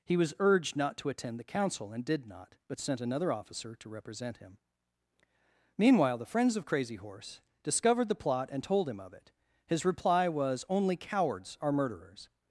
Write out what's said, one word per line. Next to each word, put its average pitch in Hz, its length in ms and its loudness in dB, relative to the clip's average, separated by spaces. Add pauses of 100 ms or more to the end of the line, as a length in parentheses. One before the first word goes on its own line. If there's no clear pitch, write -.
He 175 140 0
was 165 220 2
urged 196 360 4
not 143 220 0
to - 120 -4
attend 120 300 -6
the 120 40 -12
council 180 500 -4
and 117 100 -6
did 147 220 -2
not, 92 320 -16 (100)
but 135 120 -10
sent 127 220 -4
another 139 300 -2
officer 110 440 -8
to - 140 -18
represent 113 480 -10
him. 98 200 -20 (1200)
Meanwhile 185 400 6
the 117 80 -8
friends 233 320 0
of 180 80 -6
Crazy 123 300 -2
Horse 98 460 -16 (220)
discovered 233 460 2
the 208 60 2
plot 131 360 -2
and 135 120 -4
told 190 260 2
him 104 100 -8
of 92 140 -16
it. - 180 -20 (360)
His 165 180 0
reply 180 420 4
was, 139 400 0
"Only 190 300 2
cowards 135 640 -2
are 147 100 2
murderers." 107 580 -2 (220)